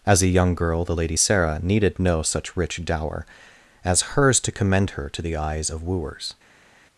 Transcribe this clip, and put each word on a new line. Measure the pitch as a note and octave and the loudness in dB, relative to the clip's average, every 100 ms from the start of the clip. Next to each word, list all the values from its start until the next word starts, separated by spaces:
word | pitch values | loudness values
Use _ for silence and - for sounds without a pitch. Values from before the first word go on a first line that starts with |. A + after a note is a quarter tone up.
As | - G2 | 4 4
a | F#2+ | 4
young | F2+ F2+ | 4 2
girl | E2+ E2+ E2 | 0 -2 -2
the | F2 | -2
Lady | E2 E2 E2 | -2 -2 0
Sarah | - G#2 E2 D#2 | 2 2 2 0
needed | F2 G#2+ G2 - | 0 2 2 2
no | F#2 E2 | 0 2
such | D#2 D2+ - - | -2 -4 -6 -4
rich | E2 - | -4 -4
dower | E2 D#2+ D#2 E2+ - - - - _ _ | -4 -4 -4 -8 -12 -20 -20 -20 _ _
as | F2+ F2+ - | 0 0 0
hers | - C#3 A#2+ | 4 4 4
to | - | -2
commend | - G2+ F#2+ G2 | -2 2 2 0
her | - C#2+ | -4 -10
to | - | -6
the | E2+ D#2+ | -6 -4
eyes | D#2 D#2 D#2 | -4 -4 -6
of | D#2+ | -6
wooers. | E2+ F#2 D2+ - - - _ _ _ _ _ | -4 -4 -4 -10 -14 -14 _ _ _ _ _